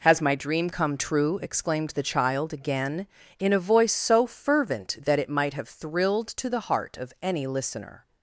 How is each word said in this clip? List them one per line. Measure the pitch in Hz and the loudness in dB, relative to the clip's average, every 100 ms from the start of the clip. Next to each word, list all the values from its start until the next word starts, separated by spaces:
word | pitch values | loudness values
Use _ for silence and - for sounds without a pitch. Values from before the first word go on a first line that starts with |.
'Has | 165 165 | 6 4
my | 147 | 2
dream | 139 139 160 175 | 0 -2 -2 -2
come | - 151 143 | -2 -2 -2
true?' | - 151 147 190 | 0 2 2 -2
exclaimed | - - - 156 156 | -4 -4 -2 -2 -2
the | 156 | -4
child | 139 151 127 139 156 | -2 2 2 0 -4
again, | 139 135 135 139 160 196 _ - _ | -6 -4 -2 -2 -4 -8 _ -20 _
in | 196 | 0
a | 196 | 2
voice | 180 226 226 | 4 4 4
so | - - 226 | 0 4 4
fervent | 240 - - 294 214 113 95 - | 4 -2 0 2 2 -4 -6 -6
that | 143 143 | 0 0
it | - | 0
might | 147 143 | -2 -2
have | 139 113 | -4 -10
thrilled | - 156 165 190 208 226 | -12 -6 0 0 0 -4
to | - 254 | -8 -4
the | 240 | -4
heart | - 127 92 - | 0 -2 -2 -10
of | 127 - | -12 -6
any | 185 170 131 | -4 -2 -2
listener. | 135 - 113 98 - _ _ | -4 -4 -8 -12 -18 _ _